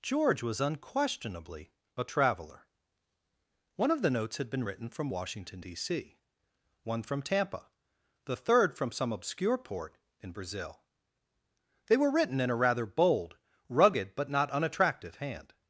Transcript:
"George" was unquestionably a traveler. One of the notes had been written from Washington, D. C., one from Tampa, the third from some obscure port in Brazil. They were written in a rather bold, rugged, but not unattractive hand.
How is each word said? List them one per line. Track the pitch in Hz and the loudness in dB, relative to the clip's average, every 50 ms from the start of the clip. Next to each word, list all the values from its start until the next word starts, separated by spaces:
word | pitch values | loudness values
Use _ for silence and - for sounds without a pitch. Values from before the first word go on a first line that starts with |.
"George" | - - 254 302 311 277 156 113 117 | -4 -2 0 2 4 2 2 2 -2
was | 117 110 - | -4 -2 0
unquestionably | 139 143 160 139 - - - 269 294 269 - - - 113 92 85 80 85 85 78 78 _ _ _ _ _ _ | -2 -2 -2 -6 -10 -6 -2 -2 0 0 -2 -6 -8 -8 -8 -8 -10 -10 -12 -12 -14 _ _ _ _ _ _
a | - 123 | -8 -8
traveler. | - - 151 139 127 107 87 80 - 65 - _ _ _ _ _ _ _ _ _ _ _ _ _ _ _ _ _ _ _ _ _ _ _ | -2 2 4 4 4 2 0 -8 -16 -16 -20 _ _ _ _ _ _ _ _ _ _ _ _ _ _ _ _ _ _ _ _ _ _ _
One | - 208 285 | 0 2 2
of | 330 294 | 2 2
the | 226 147 | 2 2
notes | 127 117 110 110 - | 2 2 0 -2 -4
had | - 135 113 | -6 -6 -4
been | - 131 | -2 -4
written | 123 101 95 - 113 113 | -2 -4 -4 -6 -10 -8
from | - - 147 | -6 -4 -4
Washington, | 139 98 90 92 - - 107 90 - - 92 | -2 -2 -4 -4 -6 -8 -10 -10 -12 -12 -12
D. | 90 92 87 | -12 -12 -10
C., | - - - 175 151 - - _ _ _ _ _ _ _ _ _ _ _ _ _ _ _ | -10 -6 -4 -4 -6 -6 -10 _ _ _ _ _ _ _ _ _ _ _ _ _ _ _
one | 113 113 113 | -4 -2 -2
from | 107 - - 143 | -2 -4 -4 -4
Tampa, | 135 - - 196 196 190 - 87 - _ _ _ _ _ _ _ _ _ _ _ _ | -2 0 0 0 0 0 -4 -12 -12 _ _ _ _ _ _ _ _ _ _ _ _
the | - 127 | -8 -6
third | - _ - 233 247 214 160 - | -4 _ 4 6 6 6 4 2
from | - 139 117 | -2 -4 -4
some | - - 135 120 | -2 -2 -2 -2
obscure | 110 95 - - - - 185 214 247 | -2 -4 -6 -10 -6 -2 0 0 0
port | 247 254 - 101 90 80 82 _ _ _ _ _ _ | 0 -4 -6 -6 -6 -6 -8 _ _ _ _ _ _
in | - 92 | -14 -12
Brazil. | 85 101 95 87 101 98 85 78 - _ _ _ _ _ _ _ _ _ _ _ _ _ _ _ _ _ _ _ _ _ _ | -10 -10 -10 -8 -8 -8 -8 -8 -12 _ _ _ _ _ _ _ _ _ _ _ _ _ _ _ _ _ _ _ _ _ _
They | - 214 | 2 4
were | 262 294 285 | 4 4 4
written | 269 320 320 - 131 135 | 4 2 2 2 0 0
in | 127 123 | 0 0
a | 120 | 2
rather | 117 123 123 123 120 117 | 4 4 4 4 2 -2
bold, | 110 - - 170 180 147 101 85 85 - _ _ _ _ _ _ | -4 2 4 4 4 4 2 -2 -8 -14 _ _ _ _ _ _
rugged, | _ 120 131 180 214 175 117 95 101 _ | _ 4 6 6 6 6 2 -4 -4 _
but | - 143 143 | -6 -6 -2
not | 143 143 147 135 | 0 0 0 0
unattractive | 139 147 165 160 - - 190 165 - - - 85 - | 0 -2 -2 -2 2 2 2 2 2 -4 -12 -14 -12
hand. | - 143 139 113 76 73 _ _ _ _ | -10 -10 -8 -8 -10 -14 _ _ _ _